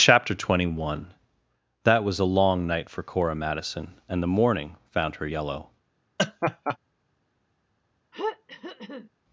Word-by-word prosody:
CHAPTER - - +9
TWENTY 90 -1 +1
ONE 75 -3 -4 0.7
That 115 -1 +6
was 100 -3 -1
a 95 - +3
long 95 -1 +4
night 85 0 -2
for - - -9
Cora 85 -3 -1
Madison, 75 0 -5
and 90 -1 -2
the - - -2
morning 95 -6 +2
found - - -1
her 75 - -6
yellow. 75 -2 -5
85 Hz, 110 wpm, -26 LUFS, 75-95 Hz, 0.7 s, CHAPTER